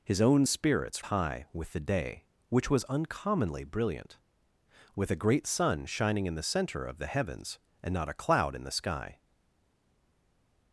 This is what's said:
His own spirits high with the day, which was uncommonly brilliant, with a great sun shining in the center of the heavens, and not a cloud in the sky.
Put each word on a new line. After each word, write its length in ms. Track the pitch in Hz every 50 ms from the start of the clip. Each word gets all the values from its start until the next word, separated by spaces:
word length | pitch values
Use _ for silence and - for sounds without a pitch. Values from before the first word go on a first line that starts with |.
| _
His 180 | - 101 90
own 240 | 110 123 143 143 139
spirits 600 | - - - - 156 135 82 64 - - -
high 440 | - - 107 98 85 76 64 62 - _
with 200 | - 82 78 -
the 80 | - 85
day, 460 | 76 - 101 90 71 62 58 - _ _ _ _ _ _
which 200 | 120 127 - -
was 140 | 143 123 -
uncommonly 800 | - 131 147 160 - - - - 202 208 175 113 85 73 69 71
brilliant, 560 | 73 78 104 117 107 78 58 - - - _ _ _ _ _ _ _ _ _ _ _ _ - - - _
with 140 | 101 98 85
a 60 | 98
great 320 | 78 101 107 127 151 -
sun 380 | - - - 180 156 95 73 67
shining 420 | 65 - - 113 107 107 104 95
in 80 | 90 82
the 80 | 78 78
center 420 | - - 185 190 - - 71 65
of 140 | 62 65 -
the 80 | 73
heavens, 500 | - - 139 135 85 64 50 50 - - - _ _ _ _
and 120 | - - 92
not 160 | 87 78 76
a 40 | 73
cloud 400 | - - - 165 135 82 71 65
in 100 | 62 65
the 80 | 67
sky. 480 | - - - 104 82 67 53 50 - _ _ _ _ _ _ _ _ _ _ _ _ _ _ _ _ _ _ _ _ _ _ _ _ _ _ _ _ _ _ _